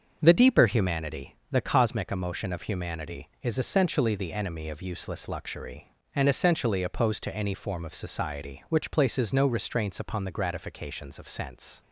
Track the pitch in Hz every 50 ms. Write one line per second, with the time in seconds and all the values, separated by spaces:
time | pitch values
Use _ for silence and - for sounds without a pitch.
0 | _ _ _ _ - 156 170 180 247 262 - 170 127 104 - 117 95 92 85 82
1 | 80 76 73 71 67 - _ _ _ _ 135 127 - - - 139 120 113 - 107
2 | 92 - 101 92 90 90 87 - - 95 90 85 - - 101 90 87 87 85 80
3 | 78 76 87 69 - _ _ _ - 123 107 127 127 - - 196 185 165 - -
4 | 123 113 107 95 95 82 85 104 104 90 85 80 78 78 76 - 92 92 87 -
5 | - - 87 - - - 90 76 - - - - 65 64 64 - - _ _ _
6 | _ _ _ 147 135 139 131 - - 175 170 - - 117 101 92 90 90 - -
7 | 120 110 107 - - 104 82 107 104 101 95 - - 110 92 85 85 76 - -
8 | - - - - 90 78 73 71 71 71 67 - - _ 160 156 - - - -
9 | 139 127 - - 120 98 131 139 139 135 120 110 - - - 120 107 98 - -
10 | 107 - - 104 95 95 82 - 95 90 85 85 - 87 - - - 73 - -
11 | 73 69 - - 76 - - - 90 69 62 - - - - - _ _